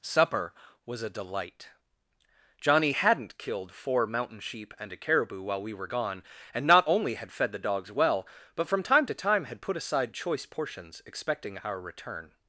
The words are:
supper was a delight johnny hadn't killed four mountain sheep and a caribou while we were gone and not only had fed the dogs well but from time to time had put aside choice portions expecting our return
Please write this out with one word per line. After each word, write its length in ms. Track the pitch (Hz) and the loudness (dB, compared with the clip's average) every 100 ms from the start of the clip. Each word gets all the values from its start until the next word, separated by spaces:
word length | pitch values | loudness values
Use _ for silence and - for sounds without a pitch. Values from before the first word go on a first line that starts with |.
supper 520 | - 160 160 113 85 - - _ | 2 4 4 2 -4 -10 -20 _
was 160 | - 120 | -10 -6
a 80 | 110 | -6
delight 600 | 101 92 98 90 _ - _ _ _ _ _ _ _ _ _ | -6 -4 -4 -4 _ -20 _ _ _ _ _ _ _ _ _
johnny 320 | 147 151 151 | 4 4 4
hadn't 460 | 131 196 196 107 - | 2 4 2 0 -10
killed 340 | - 104 95 | -6 -6 -6
four 340 | - - 127 | -10 0 2
mountain 360 | 110 120 123 107 | 2 0 -4 -8
sheep 320 | - 113 107 - | -10 -10 -12 -12
and 140 | 104 | -12
a 60 | 90 | -10
caribou 440 | - 160 110 98 | 2 2 2 -4
while 200 | 95 98 | -4 -2
we 120 | 107 | -4
were 140 | 101 | -8
gone 380 | 92 120 107 95 - - - | -4 -2 -2 -6 -14 -20 -8
and 120 | 120 | -2
not 200 | 143 180 156 | 8 8 8
only 280 | 196 165 | 2 2
had 180 | 110 98 | -4 -10
fed 180 | - 123 | -2 0
the 80 | 101 | 0
dogs 320 | 104 98 95 | 0 -2 -2
well 340 | 107 156 101 - - - | 0 2 2 -4 -20 -12
but 140 | - 170 | -6 0
from 120 | 196 | 0
time 240 | 185 285 277 | 4 4 4
to 60 | |
time 320 | 139 196 208 | -2 0 0
had 160 | 135 113 | 0 -8
put 140 | - | -4
aside 380 | 170 - 143 120 | -4 -2 -2 -2
choice 320 | - 175 151 | -4 -2 -2
portions 560 | - - 151 - 82 - | -4 -8 -8 -8 -14 -16
expecting 520 | - - - - 107 95 | -14 -8 -4 -4 -4 -8
our 220 | 107 95 | -6 -6
return 500 | 90 - - 85 78 _ | -8 -12 -10 -12 -12 _